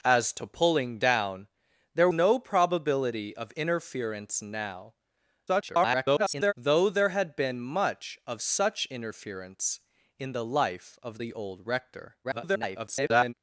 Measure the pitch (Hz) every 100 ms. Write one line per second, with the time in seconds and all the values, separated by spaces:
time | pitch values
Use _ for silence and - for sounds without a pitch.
0 | 127 123 113 - 113 - 170 156 123 113
1 | 127 120 101 95 98 _ _ _ _ 151
2 | 180 165 180 254 - 196 175 175 151 135
3 | 127 113 104 107 113 - 160 170 - 131
4 | 113 104 104 - 107 107 104 92 107 _
5 | _ _ _ _ - 190 - - 202 -
6 | 135 143 202 143 202 165 127 156 196 190
7 | 202 190 180 - 135 123 123 175 175 95
8 | - - - 113 - - 202 - - 127
9 | 113 - 110 95 92 95 - - _ _
10 | _ _ 135 123 113 143 113 90 - -
11 | 123 110 117 113 101 95 95 127 _ -
12 | - _ 123 - 170 196 220 190 113 -
13 | - 233 247 240